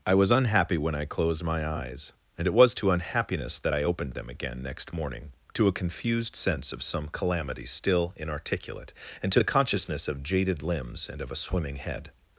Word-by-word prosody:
I 95 - +3
was 95 +2 +5
unhappy 110 -8 +3
when 80 +1 -2
I 75 0 -4
closed 80 +2 -2
my 80 -2 -2
eyes; 80 - -7 0.2
and 85 +2 -3
it 90 - +1
was 125 -1 +9
to 100 - +2
unhappiness 90 -2 -1
that - - -1
I 75 0 0
opened 75 -6 -2
them - - -9
again 65 +1 -8
next 65 +4 -6
morning, 75 -4 -7 0.2
to 110 - +4
a 100 - +4
confused 115 +6 -1
sense - - +4
of - - -5
some 75 0 -1
calamity 80 -6 -3
still 90 -1 +2
inarticulate, 75 -2 -6 0.3
and 95 - -1
to - - +7
the - - +6
consciousness 100 - +4
of 70 -2 -5
jaded 95 -1 0
limbs 75 -8 -3
and - - -11
of - - -8
a - - -4
swimming 75 -7 0
head. 70 - -8
85 Hz, 200 wpm, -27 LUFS, 75-95 Hz, 0.3 s, was